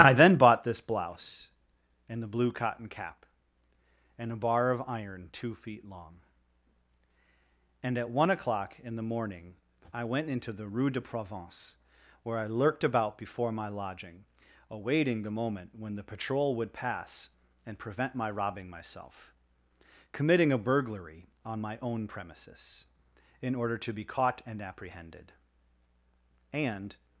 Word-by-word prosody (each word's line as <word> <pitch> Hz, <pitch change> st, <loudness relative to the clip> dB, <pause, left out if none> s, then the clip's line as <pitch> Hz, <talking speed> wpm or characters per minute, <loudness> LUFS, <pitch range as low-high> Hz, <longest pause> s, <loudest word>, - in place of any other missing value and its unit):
I 135 Hz, -, +13 dB
then 165 Hz, +8 st, +12 dB
bought 120 Hz, -6 st, +10 dB
this 115 Hz, -1 st, -2 dB
blouse, 90 Hz, -7 st, -5 dB, 0.6 s
and 115 Hz, 0 st, -6 dB
the 110 Hz, -1 st, -10 dB
blue 120 Hz, +1 st, +2 dB
cotton 115 Hz, -1 st, -3 dB
cap, -, -, -11 dB, 0.9 s
and 115 Hz, 0 st, -6 dB
a 115 Hz, -2 st, -8 dB
bar 120 Hz, +2 st, +4 dB
of 125 Hz, -, 0 dB
iron 100 Hz, -7 st, -8 dB
two 120 Hz, -2 st, -7 dB
feet 105 Hz, -1 st, -13 dB
long; 85 Hz, -3 st, -17 dB, 1.6 s
and 125 Hz, -1 st, -1 dB
at 120 Hz, 0 st, -3 dB
one 150 Hz, +9 st, +5 dB
o'clock 100 Hz, -, -1 dB
in 115 Hz, -2 st, -8 dB
the 115 Hz, -, -5 dB
morning 105 Hz, -6 st, -5 dB, 0.4 s
I 120 Hz, 0 st, -4 dB
went 135 Hz, +7 st, -1 dB
into 125 Hz, -4 st, -4 dB
the 105 Hz, +1 st, -10 dB
Rue 120 Hz, +7 st, +1 dB
de 130 Hz, -1 st, -2 dB
Provence, 105 Hz, -8 st, -9 dB, 0.5 s
where 115 Hz, -1 st, -3 dB
I 110 Hz, -, -3 dB
lurked 140 Hz, +8 st, +2 dB
about 110 Hz, -4 st, +2 dB
before 120 Hz, -1 st, -3 dB
my 110 Hz, -1 st, -4 dB
lodging, 95 Hz, -3 st, -9 dB, 0.5 s
awaiting 120 Hz, +2 st, +1 dB
the 105 Hz, -, -6 dB
moment 105 Hz, -4 st, -4 dB
when 110 Hz, -1 st, -8 dB
the 105 Hz, 0 st, -10 dB
patrol 135 Hz, +6 st, 0 dB
would 115 Hz, -3 st, -4 dB
pass -, -, -5 dB, 0.3 s
and 105 Hz, -, -12 dB
prevent 125 Hz, +6 st, -5 dB
my 110 Hz, -3 st, -2 dB
robbing 100 Hz, -2 st, -4 dB
myself, 85 Hz, -1 st, -15 dB, 0.8 s
committing 165 Hz, +1 st, +6 dB
a 130 Hz, -, +4 dB
burglary 105 Hz, -, -1 dB, 0.2 s
on 110 Hz, -1 st, -6 dB
my 110 Hz, +1 st, -6 dB
own 115 Hz, -4 st, -4 dB
premises, 95 Hz, -6 st, -12 dB, 0.5 s
in 125 Hz, 0 st, -2 dB
order 120 Hz, -2 st, -1 dB
to 115 Hz, -, -5 dB
be 105 Hz, 0 st, -7 dB
caught 125 Hz, +2 st, +1 dB
and 110 Hz, -2 st, -9 dB
apprehended." 90 Hz, -4 st, -14 dB, 1.2 s
And 110 Hz, -9 st, -3 dB
115 Hz, 150 wpm, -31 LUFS, 100-125 Hz, 1.6 s, I